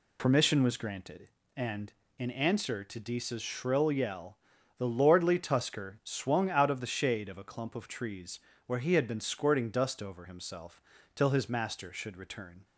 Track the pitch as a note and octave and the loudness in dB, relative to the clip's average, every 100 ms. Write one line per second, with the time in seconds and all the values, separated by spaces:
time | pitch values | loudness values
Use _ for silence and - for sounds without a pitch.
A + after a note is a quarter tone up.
0 | _ _ C3 C#3 - D3 B2+ A#2 A2 G2 | _ _ 6 6 6 4 4 2 -8 -8
1 | - F2+ - _ _ - A#2+ G#2 G#2 _ | -12 -18 -18 _ _ -6 -4 -4 -8 _
2 | _ _ B2+ C3 D3 G3+ - G#2 G2+ A#2 | _ _ -6 0 0 2 0 -6 -6 -10
3 | G#2+ A#2+ - A#2 - - B2+ C3+ D#3 C#3 | -6 -6 -4 -6 -6 -6 0 2 2 2
4 | A#2 F#2 F2+ - _ _ _ _ B2 A#2 | -2 -4 -12 -18 _ _ _ _ -2 4
5 | C#3+ F3 E3+ E3+ - C3 - - G2 G#2 | 8 8 6 2 2 0 0 -8 -10 -12
6 | - - - D#3 F#3+ D3+ C#3+ C3+ B2 - | -10 -6 0 2 2 4 2 2 -4 0
7 | C#3 A2+ G2+ F#2 F#2+ - A2+ A#2+ - - | 0 0 -4 -12 -12 -10 -8 -10 -12 -8
8 | A#2 F#2+ F2 - _ _ - B2 C#3+ F3 | -6 -6 -12 -16 _ _ -6 -4 4 2
9 | A#2 A2 - - D3 C#3+ A2+ B2 C3 - | 2 -4 -4 0 2 4 2 0 0 -2
10 | G2+ F2 F2 F2+ - F2+ E2 - _ - | -10 -10 -14 -12 -12 -12 -14 -20 _ -20
11 | _ - C#3 C3+ A#2 A#2+ A2 - F2+ - | _ 0 2 4 0 -2 -4 -8 -12 -10
12 | A2 F2+ F#2+ - F#2 F2 G2+ | -10 -12 -12 -12 -14 -16 -20